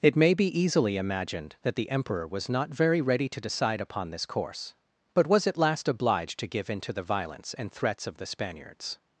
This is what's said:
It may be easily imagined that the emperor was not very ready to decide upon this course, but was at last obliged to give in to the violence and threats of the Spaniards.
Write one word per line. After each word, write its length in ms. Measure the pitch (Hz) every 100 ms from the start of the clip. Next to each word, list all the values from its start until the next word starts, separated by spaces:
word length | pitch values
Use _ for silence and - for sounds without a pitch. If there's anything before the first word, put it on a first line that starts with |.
It 140 | 151
may 180 | 151 160
be 140 | 180 190 170
easily 380 | 180 170 110 98
imagined 600 | 95 95 92 85 78 -
that 140 | 127
the 140 | 117 110
emperor 340 | 131 - 92
was 240 | 82 98 -
not 200 | 127 151
very 320 | 143 165 170
ready 280 | 131 127 139
to 100 | -
decide 400 | 107 - 117 107
upon 300 | - 104 87
this 160 | 82
course, 480 | - - 82 - - _ _ _ _
but 140 | - 156
was 180 | 202
at 120 | 196 160
last 300 | 156 156 -
obliged 520 | 120 120 92 82 -
to 80 | 98
give 240 | 107 98
in 100 | 104
to 120 | -
the 100 | 101
violence 500 | 90 101 82 73 -
and 180 | - 104
threats 360 | - 117 101 -
of 100 | -
the 80 |
Spaniards. 720 | 92 - 98 78 - - - - _ _